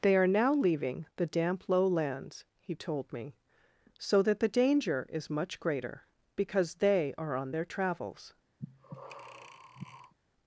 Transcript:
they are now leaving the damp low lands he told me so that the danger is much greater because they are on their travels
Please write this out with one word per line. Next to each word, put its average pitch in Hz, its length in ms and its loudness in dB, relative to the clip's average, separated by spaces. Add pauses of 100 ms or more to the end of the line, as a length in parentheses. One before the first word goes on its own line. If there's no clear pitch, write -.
they 196 120 6
are 185 100 4
now 208 260 4
leaving 160 540 0 (120)
the 170 100 0
damp 170 420 -2
low 185 160 4
lands 147 580 -2 (160)
he - 140 -10
told 147 400 -6
me 131 220 -10 (640)
so 196 240 2
that 208 160 2
the 226 80 2
danger 247 640 2
is 156 200 -6
much 151 300 -4
greater 135 460 -4 (300)
because 190 380 0
they 190 460 2
are 151 160 -4
on 135 160 -4
their 160 160 -4
travels 175 680 -6 (2250)